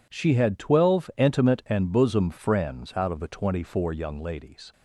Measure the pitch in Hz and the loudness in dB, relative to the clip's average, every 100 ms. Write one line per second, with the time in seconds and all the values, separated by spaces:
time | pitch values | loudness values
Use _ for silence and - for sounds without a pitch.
0 | _ - 165 123 117 98 - 147 180 185 | _ -2 2 4 2 -2 0 4 4 2
1 | - - 135 139 127 127 - 104 92 107 | -2 0 2 4 2 2 -2 -2 0 2
2 | 127 107 87 - - 107 78 64 62 95 | 2 2 0 -2 0 0 0 -8 -10 -4
3 | 92 80 85 - 101 92 85 101 85 78 | -4 -4 -8 -6 -4 -2 -4 -4 -4 -4
4 | 78 73 82 78 - - - _ | -8 -8 -8 -10 -12 -20 -20 _